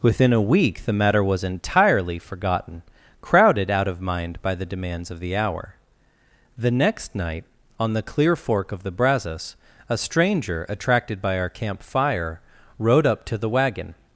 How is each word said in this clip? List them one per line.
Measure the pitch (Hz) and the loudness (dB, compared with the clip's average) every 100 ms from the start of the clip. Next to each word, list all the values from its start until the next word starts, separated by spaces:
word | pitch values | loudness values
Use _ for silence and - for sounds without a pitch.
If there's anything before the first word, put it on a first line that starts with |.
Within | 120 - 127 | 2 4 4
a | 117 | 4
week | 101 185 143 - | 4 4 2 -2
the | - | -4
matter | 104 104 104 | 2 4 4
was | 98 95 | 2 0
entirely | 92 92 - 185 202 117 87 87 | -2 -6 0 2 4 2 0 -6
forgotten, | - 92 95 90 - 85 - _ _ _ | -10 -6 -2 -2 -4 -16 -18 _ _ _
crowded | - 170 214 117 95 | 2 6 6 4 0
out | 98 98 | 0 0
of | 90 | -2
mind | 92 87 85 85 | -4 -4 -4 -4
by | 95 | -4
the | 90 | -4
demands | 90 95 90 87 87 | -6 -6 -4 -6 -8
of | 82 | -8
the | 87 | -4
hour. | 98 107 82 - - _ _ _ _ _ _ _ - | -2 -2 -4 -10 -20 _ _ _ _ _ _ _ -2
The | 120 | 0
next | 123 175 226 - | 2 0 -2 -10
night, | 101 85 80 - _ _ - | -6 -6 -8 -12 _ _ -4
on | 113 | -2
the | 110 | -2
Clear | - - 156 | -4 0 0
Fork | 165 - 104 95 | 0 0 -2 -2
of | 95 | -8
the | 98 | -8
Brazos, | 90 127 135 90 82 - - _ _ - | 0 0 0 -4 -10 -12 -18 _ _ -6
a | 113 | -6
stranger, | - 165 180 196 120 82 - | -2 0 2 0 -2 -6 -6
attracted | 101 - 123 - 101 | -6 0 0 0 -6
by | 98 92 | -2 -2
our | 90 | -4
camp | - 110 95 | -6 -8 -8
fire, | - 131 143 104 82 82 _ - - - | -4 -2 0 -2 -4 -8 _ -20 -20 -4
rode | 110 135 147 | 4 4 4
up | 107 | 0
to | - 110 | -4 -4
the | 110 | -2
wagon. | 123 135 95 87 85 _ | 0 0 -2 -12 -14 _